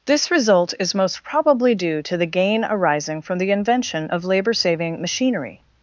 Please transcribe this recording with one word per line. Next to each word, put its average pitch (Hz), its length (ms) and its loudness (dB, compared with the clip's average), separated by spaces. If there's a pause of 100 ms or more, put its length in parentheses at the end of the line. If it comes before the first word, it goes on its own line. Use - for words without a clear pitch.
This 285 280 0
result 214 480 4
is 180 160 -4
most 190 280 -2
probably 262 520 2
due 165 260 -2
to 175 160 -4
the 170 80 2
gain 190 400 0
arising 185 560 0
from 185 160 -6
the 190 140 0
invention 202 580 0
of 170 160 -4
labor 190 300 0
saving 170 480 -2
machinery. 143 600 -4 (220)